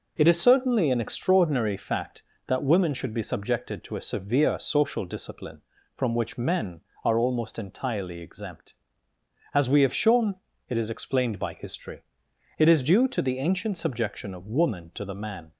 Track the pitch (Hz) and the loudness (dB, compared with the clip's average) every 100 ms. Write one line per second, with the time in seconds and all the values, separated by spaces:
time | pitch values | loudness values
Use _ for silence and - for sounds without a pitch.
0 | _ - 156 - 240 262 262 233 156 123 | _ 2 4 6 6 4 4 2 2 2
1 | 107 - - 190 165 131 110 98 - 104 | -2 -4 2 4 4 2 0 -2 -4 -4
2 | 82 - _ _ - 131 139 180 170 135 | -4 -14 _ _ -2 -2 4 4 2 -2
3 | 120 113 107 117 104 120 - 101 - 104 | -4 -2 -2 -4 -2 -2 -2 -10 -6 -6
4 | - 107 95 123 143 90 - 143 139 - | -4 -4 0 2 2 0 0 0 0 -2
5 | 92 107 - - 85 80 _ _ _ - | -4 -6 -6 -8 -12 -12 _ _ _ -4
6 | 123 117 113 - 123 175 101 85 _ _ | -2 0 -2 -4 -2 -2 -4 -10 _ _
7 | 117 113 127 123 110 - 98 - 127 110 | 0 2 0 -2 -4 -6 -10 -6 -4 -4
8 | 92 85 85 - 101 85 - _ _ _ | -4 -8 -10 -10 -12 -12 -20 _ _ _
9 | _ _ _ _ _ 143 127 143 135 - | _ _ _ _ _ 0 2 4 4 2
10 | 220 240 220 190 _ _ _ 117 110 113 | 2 4 2 -4 _ _ _ -2 -2 -4
11 | - 131 123 101 92 - 98 - - 80 | -2 0 0 -2 -4 -6 -10 -8 -10 -14
12 | _ _ _ _ _ _ 156 160 127 202 | _ _ _ _ _ _ 4 4 4 4
13 | 262 - 131 127 147 185 214 196 151 120 | 4 0 -2 -2 0 0 -2 -2 -4 -2
14 | 107 - 107 92 95 120 165 92 82 - | -4 -4 -10 -10 -4 0 0 0 -10 -8
15 | 101 98 107 92 80 | -6 -6 -6 -8 -12